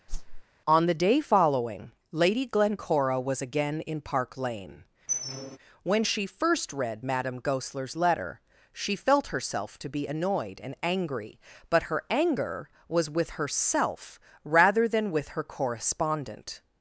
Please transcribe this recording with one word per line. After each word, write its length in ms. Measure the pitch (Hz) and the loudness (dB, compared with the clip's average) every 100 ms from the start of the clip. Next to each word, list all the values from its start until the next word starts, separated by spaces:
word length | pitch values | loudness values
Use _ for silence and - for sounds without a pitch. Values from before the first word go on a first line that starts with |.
| - - - - - _ - | 0 -2 -2 -8 -10 _ 4
On 200 | 160 170 | 4 4
the 80 | |
day 260 | 160 180 285 | 2 4 4
following, 720 | - 202 160 135 117 104 110 _ _ | 4 4 6 2 -2 -8 -12 _ _
Lady 340 | 151 170 226 262 | 2 2 2 0
Glencora 760 | 208 208 202 - 151 135 131 | 2 2 0 0 2 2 0
was 220 | 127 131 | -2 -4
again 380 | 131 147 147 151 | -2 -2 -2 -4
in 200 | - 156 | -6 -8
Park 360 | - 135 127 135 | -2 -2 -2 -4
Lane. 480 | 127 110 90 71 - _ - - 135 135 135 - - _ | -6 -6 -10 -16 -20 _ -4 -4 -4 -12 -12 -16 -20 _
When 220 | - 214 | 0 0
she 220 | 214 - 196 | 2 -2 -4
first 480 | _ 330 330 - | _ 0 2 -2
read 320 | 139 120 110 | -4 -4 -4
Madame 360 | 131 127 127 127 | -2 -2 -2 -4
Goesler's 560 | 147 135 - 139 131 160 | -2 -2 -4 -8 -8 0
letter, 460 | 175 160 90 - _ _ _ | 2 2 -2 -10 _ _ _
she 240 | - - 202 | -8 -4 -2
felt 320 | - 285 - | 4 4 4
herself 500 | 139 - 110 104 - | -6 -4 -4 -6 -10
to 120 | 143 | -8
be 180 | 143 139 | -6 -4
annoyed 520 | 156 185 185 107 95 | -4 -2 -2 -4 -10
and 120 | 117 139 | -12 -6
angry, 560 | 170 190 170 127 104 - - - - | -2 -2 -2 -4 -6 -16 -20 -20 2
but 240 | 165 - | 2 2
her 140 | 156 - | -4 0
anger 600 | 240 339 226 107 90 143 _ _ | 0 2 2 -2 -4 -8 _ _
was 220 | 170 156 | 0 2
with 220 | 156 160 | 0 -2
herself 920 | - 143 - - 311 160 87 - - - - 160 | -2 -4 -2 0 0 0 -2 -14 -20 -20 -18 2
rather 420 | 160 185 208 226 | 6 6 6 2
than 240 | 220 214 | 2 0
with 180 | 156 139 | -2 -2
her 140 | 160 | -8
correspondent. 1200 | 147 - 131 113 - - 156 156 120 107 - - _ _ | -8 -4 -2 -2 -6 -2 -2 -2 -4 -10 -14 -16 _ _